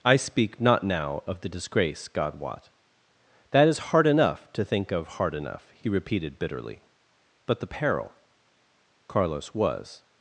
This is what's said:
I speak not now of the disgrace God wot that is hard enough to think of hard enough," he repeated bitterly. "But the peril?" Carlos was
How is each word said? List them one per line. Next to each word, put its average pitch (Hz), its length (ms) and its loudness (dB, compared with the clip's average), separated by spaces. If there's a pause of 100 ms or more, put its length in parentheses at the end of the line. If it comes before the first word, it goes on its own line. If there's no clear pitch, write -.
I 127 120 6
speak - 440 -2
not 120 240 4
now 80 440 -2
of 92 140 -6
the 98 80 -8
disgrace 87 580 -2
God 76 320 -4
wot - 320 -12 (800)
that 147 180 6
is - 220 -2
hard 160 160 4
enough 143 460 2
to 107 120 -2
think 101 300 -2
of 85 160 -2
hard 85 260 -2
enough," 71 400 -10
he - 140 -8
repeated 92 500 -2
bitterly. 62 440 -8 (640)
"But 120 140 -2
the - 60 -8
peril?" 95 480 -4 (920)
Carlos 80 480 -2
was 76 480 -4 (180)